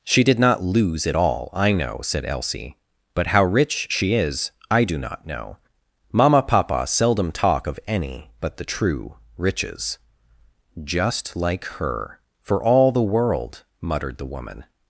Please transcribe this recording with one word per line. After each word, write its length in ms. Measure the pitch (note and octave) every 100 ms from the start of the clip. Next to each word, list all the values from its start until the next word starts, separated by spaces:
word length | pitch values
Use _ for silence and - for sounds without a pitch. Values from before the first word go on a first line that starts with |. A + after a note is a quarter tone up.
"She 200 | - -
did 160 | B2 A#2+
not 240 | B2 G#2
lose 420 | F#2 G#2+ G2 D#2+
it 100 | E2
all, 360 | D#2 E2+ A#1+ B1
I 200 | F#2 G2+
know," 280 | F#2+ B1+ -
said 220 | - D2
Elsie, 540 | C2+ C2+ - A1 A1+ - _ _ _
"but 140 | - E2+
how 160 | G2+
rich 440 | F#2 A2 D3 - -
she 240 | - F#2+
is 380 | A2+ D#2 C2+ - _ _
I 120 | A#2
do 140 | G#2+ D2+
not 280 | B1+ - D#2
know; 320 | C2 G#1 G#1 _ _ _ _ _
mamma 300 | A2 C#3+ C#3+
papa 460 | C3 G#2+ - B1+ C2
seldom 440 | - A#2 G#2+ F2
talk 360 | - F#2+ C#2+ -
of 140 | C#2 -
any 420 | G#2+ C#2+ C2 - _
but 180 | D#2+ -
the 60 |
true 540 | - - G#2 C#2 G#1+ - - -
riches." 600 | F#2 - - - - - _ _ _ _ _ _ _ E2+
"Just 520 | D2+ E2+ G2+ - - -
like 280 | F2 F2
her, 560 | - - C#2+ A1+ - - _ _
for 200 | - G2+
all 300 | A2+ B2+ C3
the 100 | B2
world!" 640 | G#2+ A2 A#2+ D2+ A#1+ - _ _
muttered 380 | E2 D2+ C#2+ A#1+
the 80 | C2
woman. 400 | C2+ B1 - - _